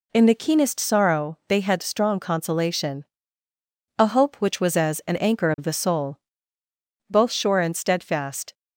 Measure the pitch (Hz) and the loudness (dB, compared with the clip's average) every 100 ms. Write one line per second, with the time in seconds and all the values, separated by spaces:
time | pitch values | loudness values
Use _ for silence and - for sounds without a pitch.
0 | _ 233 226 226 - 311 277 - - 208 | _ 4 6 4 2 2 2 -2 0 2
1 | 196 156 151 160 _ 202 196 180 - - | 2 2 -2 -10 _ -2 0 -2 -2 -2
2 | 208 196 - 165 - 165 170 170 151 139 | 0 -2 -4 -4 -2 -2 -2 -2 -6 -8
3 | - _ _ _ _ _ _ _ _ - | -14 _ _ _ _ _ _ _ _ 0
4 | 220 233 277 - 196 - 180 170 156 151 | 2 4 0 0 -4 0 0 2 0 -2
5 | - 170 208 226 165 151 147 156 185 165 | -6 -2 0 0 0 -2 -4 -4 -2 -2
6 | 139 143 _ _ _ _ _ _ _ _ | -4 -10 _ _ _ _ _ _ _ _
7 | _ 208 240 - 202 196 165 170 - 180 | _ 2 2 0 0 0 0 -2 -2 -2
8 | - 156 139 139 - _ _ | -2 -6 -4 -10 -14 _ _